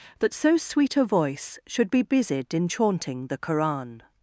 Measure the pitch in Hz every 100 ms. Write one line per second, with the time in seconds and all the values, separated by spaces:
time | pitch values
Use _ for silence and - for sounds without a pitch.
0 | - _ 214 - 302 330 - - 285 285
1 | 240 196 147 139 - - - - 208 254
2 | - 269 240 135 127 165 175 - 220 185
3 | - 127 131 - - 156 156 139 123 113
4 | _ _